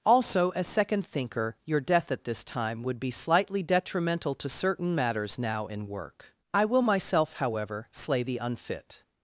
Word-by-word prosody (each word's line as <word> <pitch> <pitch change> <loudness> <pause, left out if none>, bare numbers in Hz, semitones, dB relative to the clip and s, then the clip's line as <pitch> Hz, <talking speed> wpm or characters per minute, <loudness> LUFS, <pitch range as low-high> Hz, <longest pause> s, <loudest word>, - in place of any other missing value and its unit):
Also, 225 -6 +6
as 185 -1 -2
Second 210 -2 +1
Thinker, 115 -5 -3
your 155 -1 +1
death 170 +2 +2
at 130 - -2
this 115 -1 -5
time 115 -1 -4
would 125 0 -3
be 130 0 -3
slightly 185 +9 +2
detrimental 170 -3 +1
to 140 - -5
certain 175 +4 0
matters 110 - 0
now 110 -3 -2
in 105 -1 -8
work. 100 -1 -11 0.2
I 205 +1 +6
will 255 +4 +4
myself, 185 -8 +3
however, 110 -3 -3
slay 130 -5 -1
the 125 -1 -3
unfit. 120 0 -7
140 Hz, 170 wpm, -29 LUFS, 115-180 Hz, 0.2 s, Also